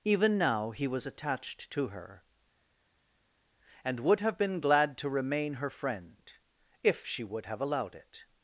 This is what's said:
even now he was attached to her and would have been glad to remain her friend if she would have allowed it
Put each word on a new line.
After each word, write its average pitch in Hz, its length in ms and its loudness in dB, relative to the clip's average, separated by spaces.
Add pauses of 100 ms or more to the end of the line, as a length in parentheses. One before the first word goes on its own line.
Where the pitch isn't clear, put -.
even 208 320 4
now 117 360 2
he 135 160 -2
was 127 180 0
attached - 640 -6
to 139 200 0
her 95 340 -12 (1600)
and 127 140 -2
would 180 220 4
have 208 180 0
been 190 220 0
glad 147 380 4
to 143 120 -2
remain 143 440 0
her 135 160 -4
friend 101 600 -8 (520)
if 202 200 4
she - 200 -4
would 104 220 -6
have 104 140 -8
allowed 135 360 -2
it - 280 -16 (200)